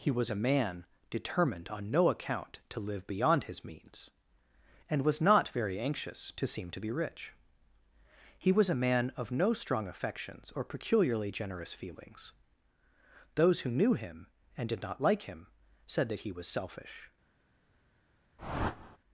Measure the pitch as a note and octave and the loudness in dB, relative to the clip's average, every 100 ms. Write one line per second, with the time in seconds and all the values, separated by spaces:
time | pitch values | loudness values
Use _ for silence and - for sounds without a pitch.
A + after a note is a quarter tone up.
0 | D3 A#2+ A#2 G#2 B2 C#3 G#2+ F2+ - _ | 2 2 0 2 2 2 0 -4 -12 _
1 | _ A2+ - - D#3+ F2 - G#2+ G2+ C#3 | _ -6 -2 0 0 0 -8 -8 0 4
2 | F3 A#2 - A2+ - - _ A#2 G2+ G2+ | 4 2 -2 -4 -4 -16 _ -6 -4 -6
3 | - G2 C3 D#3+ - E2+ - D#2+ - - | -4 0 4 2 0 -8 -8 -14 -16 -18
4 | - _ _ _ _ _ - - - D3 | -18 _ _ _ _ _ -20 -20 -2 2
5 | C#3 C#3+ E3 G#3 - B2 G#2+ F#2 B2+ C#3+ | 2 4 6 6 4 -2 -2 -2 -2 -4
6 | - - - - C3 - F2+ G2 G#2+ C3 | -6 -8 -8 -4 -2 -2 -4 -6 -4 -2
7 | D#3 - - - _ _ _ _ _ _ | -4 -6 -16 -18 _ _ _ _ _ _
8 | - - - - F#3 F#3 F#3 C3+ B2+ B2 | -20 -20 -20 0 4 4 4 4 4 4
9 | B2 - A#2 B2+ G3+ A3+ - A#2 F#2+ - | 2 -4 -2 2 2 0 0 -2 -2 -4
10 | A2+ - - - - - - - - A3+ | -6 -4 -12 -12 -10 -8 -6 -8 2 4
11 | D#3 A2+ G#2 G2+ G2+ F2+ E2+ - F#2 D#2+ | 4 2 -2 -4 -6 -6 -8 -8 -10 -10
12 | - - - _ _ _ _ _ _ _ | -16 -16 -18 _ _ _ _ _ _ _
13 | _ - - - F3 F3 C3 A#2+ A#3 F#3 | _ -20 -4 4 6 6 2 2 4 2
14 | F#2 D#2+ F2+ _ _ - A#2 G#2 F#2 F#2+ | -2 -12 -18 _ _ -6 -2 -2 -4 0
15 | D3 G3+ - E2 F#2 _ _ _ - - | 2 2 -4 -12 -16 _ _ _ -4 -2
16 | A#2+ G#2 G#2+ F2 - - F#2 - - - | 0 -2 -6 -4 -2 -2 -4 -10 -14 -18
17 | - _ _ _ _ _ _ _ _ _ | -20 _ _ _ _ _ _ _ _ _
18 | _ _ _ - - - - - - - | _ _ _ -14 -6 0 -2 -2 -18 -20
19 | _ | _